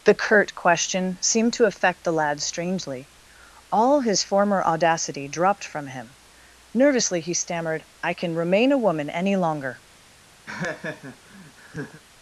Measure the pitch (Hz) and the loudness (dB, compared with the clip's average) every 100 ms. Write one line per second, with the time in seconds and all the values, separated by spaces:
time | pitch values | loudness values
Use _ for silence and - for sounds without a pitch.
0 | - 202 - 214 - - 185 165 - 190 | 4 2 4 2 2 0 2 2 0 -2
1 | 185 180 - 226 233 - 220 - 185 175 | -4 -4 0 2 0 2 2 2 -2 0
2 | 180 160 151 147 - - 175 185 - 127 | -2 0 0 -2 -6 -6 -4 -4 -6 -10
3 | 139 - - - - - - 190 247 294 | -12 -20 -20 -20 -20 -20 -2 2 4 4
4 | 233 185 - 196 202 190 170 165 165 165 | 2 -2 0 2 2 2 0 2 2 2
5 | - 147 139 143 185 202 - 151 139 127 | -2 -8 -10 0 0 0 -6 -10 -10 -12
6 | 117 - - - - - - 226 277 254 | -14 -20 -20 -20 -20 -20 -6 2 4 4
7 | - 180 160 170 - 170 165 156 - - | -2 -4 -4 -6 -4 -6 -4 -6 -8 -8
8 | 160 175 175 165 170 190 254 285 214 165 | -6 -4 -4 -2 2 2 4 4 2 0
9 | - 170 196 196 170 151 135 120 - - | -4 -4 -2 0 0 -2 -8 -10 -20 -20
10 | - - - - - - 170 - 165 151 | -20 -20 -20 -20 -16 -10 -8 -8 -12 -12
11 | 139 117 - 196 160 - - 156 - 156 | -18 -20 -20 -20 -20 -20 -18 -14 -14 -18
12 | - - | -20 -20